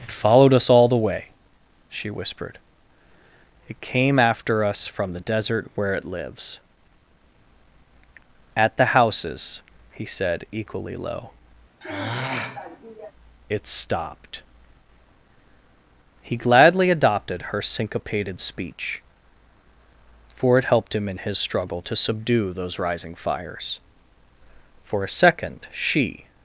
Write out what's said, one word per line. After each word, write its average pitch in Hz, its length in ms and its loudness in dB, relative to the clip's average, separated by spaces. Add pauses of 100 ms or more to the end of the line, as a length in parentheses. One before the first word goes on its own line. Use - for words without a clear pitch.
"It - 100 -18
followed 131 420 8
us 123 160 4
all 120 180 8
the 123 100 2
way," 104 300 -2 (600)
she - 200 -10
whispered. - 480 -10 (1080)
"It - 140 -14
came 135 380 0
after 113 440 2
us 101 240 -2
from 95 260 -6
the 90 60 -8
desert 110 580 -4
where 98 180 -2
it 90 120 -4
lives." 85 540 -10 (2000)
"At 110 220 2
the 127 80 4
houses," 101 720 0 (320)
he - 140 -10
said 87 460 -4
equally 98 440 -8
low, 87 380 -10 (2250)
"it 104 200 -6
stopped." - 760 -6 (1800)
He 120 120 -6
gladly 160 540 6
adopted 107 540 0
her 104 180 -6
syncopated 104 760 -6
speech, - 640 -8 (1300)
for 127 240 4
it 127 60 2
helped - 320 0
him 104 120 -2
in 95 120 -8
his 101 180 -6
struggle 90 440 -4
to - 140 -6
subdue 113 560 0
those 90 280 -8
rising 85 340 -4
fires. 82 680 -6 (1080)
For 98 160 -4
a - 120 -4
second 90 560 2
she - 540 -2 (180)